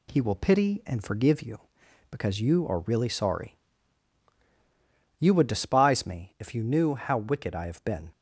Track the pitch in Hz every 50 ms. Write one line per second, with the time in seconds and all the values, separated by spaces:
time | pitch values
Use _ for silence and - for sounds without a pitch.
0 | _ - - 143 123 107 98 - - - 196 196 202 202 202 202 - - 127 110
1 | 101 - 101 107 127 143 151 - - 113 - - _ _ _ _ _ _ _ _
2 | _ _ - - - 104 98 104 110 127 165 180 165 - 92 85 82 - 117 113
3 | 123 113 - - 107 95 87 85 - - _ _ _ _ _ _ _ _ _ _
4 | _ _ _ _ _ _ _ _ _ _ _ _ _ _ _ _ _ _ _ _
5 | _ _ _ _ 151 185 196 175 147 113 - - - - - 131 135 143 135 -
6 | - - 90 87 90 - _ _ 104 - - 117 110 117 139 160 165 156 139 120
7 | - - - 117 104 113 143 - - 90 85 85 85 85 82 - _ 117 107 82
8 | 80 80 _ _